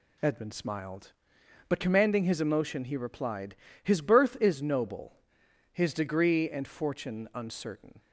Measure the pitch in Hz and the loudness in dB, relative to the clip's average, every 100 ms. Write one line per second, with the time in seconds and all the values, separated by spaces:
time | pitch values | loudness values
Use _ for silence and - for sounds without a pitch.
0 | _ _ 151 117 110 - 107 104 95 95 | _ _ -4 -2 -10 -8 -8 -8 -8 -12
1 | - _ _ _ _ - _ 175 185 190 | -16 _ _ _ _ -20 _ -2 2 4
2 | 214 202 180 160 151 151 151 143 127 139 | 4 2 0 0 2 0 -2 -6 -6 -6
3 | 120 - 123 104 98 - - - - 190 | -6 -6 -6 -6 -10 -14 -20 -10 0 0
4 | 143 233 277 - 208 139 147 135 107 - | 6 6 6 2 2 2 0 0 2 -2
5 | - _ _ _ _ _ _ - 175 151 | -2 _ _ _ _ _ _ -2 0 0
6 | 151 156 170 165 160 143 135 - 151 139 | 0 2 4 2 0 -4 -10 -4 -4 -4
7 | 135 110 110 123 113 - 117 101 - - | -8 -8 -10 -10 -10 -10 -12 -12 -16 -20
8 | _ | _